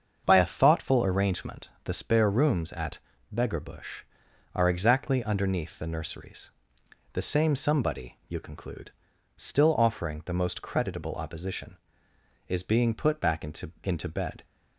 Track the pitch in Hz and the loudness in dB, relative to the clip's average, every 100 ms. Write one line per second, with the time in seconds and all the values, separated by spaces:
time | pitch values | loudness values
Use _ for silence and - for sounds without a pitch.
0 | _ _ - 101 87 - 139 170 - 131 | _ _ 4 4 4 4 4 4 2 2
1 | 98 92 98 90 - - - _ - 90 | 2 2 2 0 -6 -12 -18 _ -2 -2
2 | - 113 107 104 151 90 80 85 78 - | 2 4 4 4 2 2 -2 -4 -6 -6
3 | _ _ _ 104 120 82 76 76 - - | _ _ _ -2 -2 -2 -6 -12 -12 -14
4 | - _ _ _ _ - 90 87 107 131 | -18 _ _ _ _ 0 2 4 4 2
5 | - 131 110 101 98 95 80 - 82 82 | 2 -2 0 0 0 0 -4 -6 -4 -4
6 | 78 - - - - _ _ _ _ _ | -6 -10 -12 -14 -14 _ _ _ _ _
7 | _ - - 147 156 143 - 151 82 67 | _ -4 0 2 2 2 2 2 0 -4
8 | 62 _ _ 82 - 73 - - - _ | -10 _ _ -8 -8 -12 -10 -12 -14 _
9 | _ _ _ - - - 156 151 117 - | _ _ _ -6 -2 2 2 4 2 2
10 | 82 76 - 87 90 - - - 123 87 | -6 -4 -4 0 0 -2 -4 -2 -2 -4
11 | 78 - 80 82 92 - - 92 _ _ | -6 -6 -6 -6 -6 -6 -12 -18 _ _
12 | _ _ _ _ _ 90 - 113 120 110 | _ _ _ _ _ -4 2 2 2 2
13 | 156 151 87 78 76 - 78 - - 85 | 0 2 0 0 -4 -6 -10 -6 -2 -2
14 | 80 87 85 - - _ _ | -2 -4 -6 -8 -20 _ _